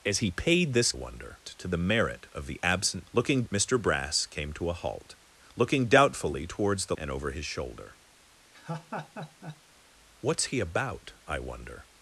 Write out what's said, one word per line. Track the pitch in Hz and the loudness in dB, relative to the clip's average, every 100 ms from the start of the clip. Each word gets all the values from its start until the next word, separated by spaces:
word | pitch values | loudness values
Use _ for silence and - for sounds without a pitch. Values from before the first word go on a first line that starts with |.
As | 104 101 | 0 2
he | 104 | 0
paid | - - 175 170 | 2 4 4 4
this | 131 117 | 4 2
wonder | 64 62 58 - - - | -2 -10 -12 -16 -16 -18
to | - 92 | -10 -2
the | 85 | 0
merit | 90 113 78 60 - | 2 2 2 -2 -12
of | - 67 | -12 -10
the | 69 | -4
absent | 87 92 - 95 - | 0 2 0 -4 0
looking, | 117 123 135 113 | 0 2 0 0
Mister | 101 - 127 | -2 2 2
Brass | 90 73 69 - | 2 0 0 -2
came | - - 73 | -2 -6 -8
to | 78 85 | -4 -4
a | 85 | -2
halt; | 65 50 - - - - - | -6 -6 -14 -20 -20 -20 -16
looking | - 120 143 120 | 0 2 2 8
doubtfully | 135 139 - 98 69 | 8 8 4 -2 -2
towards | 87 - 101 98 - | -6 0 2 2 -2
the | - | -4
and | 76 | -2
over | 67 71 | -2 -4
his | 71 76 | -6 -6
shoulder. | - 62 53 50 - - - - - - - - 160 - 202 156 214 156 - 165 - - - - - - - | -6 -6 -10 -16 -20 -20 -20 -20 -20 -20 -18 -10 -10 -8 -10 -10 -14 -14 -14 -16 -16 -20 -20 -20 -20 -20 -4
'What's | 127 165 - | -2 0 0
he | 131 | 0
about, | 90 104 131 73 - - - | 0 0 -2 -6 -14 -18 -6
I | 71 | -6
wonder? | 62 60 60 - - - | -4 -10 -12 -14 -18 -20